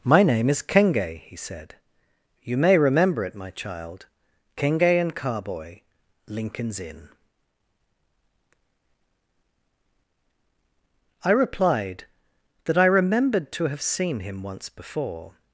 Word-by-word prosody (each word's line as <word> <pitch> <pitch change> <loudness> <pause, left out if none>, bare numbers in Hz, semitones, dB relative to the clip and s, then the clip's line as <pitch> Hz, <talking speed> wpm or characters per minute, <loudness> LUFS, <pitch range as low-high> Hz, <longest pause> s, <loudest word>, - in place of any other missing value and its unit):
"My 160 +10 +7
name 120 - +2
is 145 - 0
Kenge," 110 - +2
he - - -21
said; - - -12 0.7
"you 125 +1 -5
may 180 +7 +6
remember 160 +5 +3
it, 90 - -8
my 95 -2 -12
child; 85 0 -11 0.5
Kenge 150 +3 0 0.2
and 170 -2 -3
Carboy, 100 - -7 0.5
Lincoln's 110 0 -7
Inn." 80 -2 -14 4.1
I - - -1
replied 180 - +1 0.6
that 160 +2 -1
I 185 - +7
remembered 195 - +2
to 170 - -2
have 145 0 -5
seen 170 - -2
him 95 0 -10
once 95 -1 -11
before. 80 0 -9
135 Hz, 110 wpm, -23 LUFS, -, 4.1 s, My